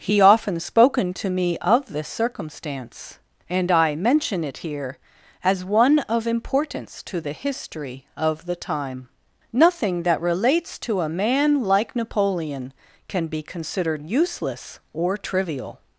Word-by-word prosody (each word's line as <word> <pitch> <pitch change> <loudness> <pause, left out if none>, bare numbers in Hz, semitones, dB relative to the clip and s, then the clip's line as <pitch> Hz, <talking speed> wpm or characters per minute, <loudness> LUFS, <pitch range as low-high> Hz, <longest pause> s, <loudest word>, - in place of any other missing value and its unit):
He 205 +1 +2
often 200 -2 +7
spoken 215 0 +4
to 195 - -4
me 180 -2 0
of 240 +8 +3
this 150 +1 -5
circumstance, 150 - -6 0.3
and 180 +1 0
I 165 -3 +5
mention 210 - +1
it 140 -3 -6
here 145 -5 -6 0.5
as 185 0 +1
one 235 +9 +5
of 230 -3 -2
importance 235 +6 -2
to 175 - -5
the 145 -2 -5
history 150 - -7
of 160 +1 -1
the 175 0 -2
time. 130 -6 -5 0.4
Nothing 235 - +3
that 170 -2 +2
relates 235 - +1
to 205 -6 -2
a 155 - -2
man 260 - +2
like 195 +5 +2
Napoleon 175 - -2 0.4
can 170 -4 -2
be 155 -1 -4
considered 160 -1 -4
useless 335 - -2
or 175 +5 -1
trivial. 185 -9 -4
185 Hz, 140 wpm, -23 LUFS, 155-230 Hz, 0.5 s, often